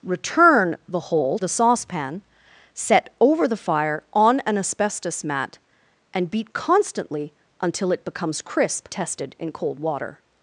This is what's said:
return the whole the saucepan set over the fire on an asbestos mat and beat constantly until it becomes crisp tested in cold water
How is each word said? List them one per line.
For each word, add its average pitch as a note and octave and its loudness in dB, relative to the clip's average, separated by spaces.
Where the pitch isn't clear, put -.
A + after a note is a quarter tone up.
return G3 4
the F3 -2
whole D3+ 0
the F3+ -4
saucepan F#3 0
set - 2
over D4+ 4
the A3 0
fire D#3 -2
on A3+ 4
an G#3+ -2
asbestos - -4
mat C#3+ -6
and F3+ -2
beat A3 -4
constantly G#3+ -2
until F3+ -2
it E3+ -2
becomes - -6
crisp - -2
tested - -8
in E3 -8
cold C#3+ -6
water C3+ -6